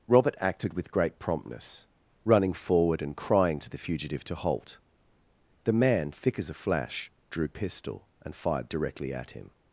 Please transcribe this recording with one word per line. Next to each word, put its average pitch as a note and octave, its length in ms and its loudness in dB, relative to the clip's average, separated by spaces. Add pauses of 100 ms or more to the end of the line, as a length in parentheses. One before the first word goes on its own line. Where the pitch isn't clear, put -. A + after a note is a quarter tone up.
Robert A#2+ 320 6
acted F#2+ 340 -2
with F2 180 -6
great E2+ 300 0
promptness, - 680 -6 (380)
running G2 280 6
forward E2+ 480 2
and D2 140 -6
crying F2+ 440 2
to - 100 -10
the - 80 -10
fugitive D2+ 480 -6
to - 100 -6
halt. - 440 -4 (840)
The A2+ 80 2
man, A2 380 2
thick - 280 -2
as E2 100 -6
a - 40 -10
flash, - 580 -4 (180)
drew D#2+ 180 -2
pistol - 600 -8 (160)
and D2 100 -10
fired C#2 340 -2
directly D2 440 -4
at B1 180 -10
him. G1+ 200 -16 (220)